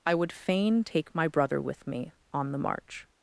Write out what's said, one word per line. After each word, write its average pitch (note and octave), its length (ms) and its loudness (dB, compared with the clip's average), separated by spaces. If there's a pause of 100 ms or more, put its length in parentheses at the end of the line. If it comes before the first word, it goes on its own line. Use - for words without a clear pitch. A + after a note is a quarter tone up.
I E3+ 100 4
would E3+ 160 0
fain G#3+ 520 0
take - 300 -2
my E3 140 2
brother C#3+ 340 2
with C3+ 240 -6
me C#3 260 -6 (220)
on C#3 180 -2
the C#3 60 -4
march." - 520 -6 (140)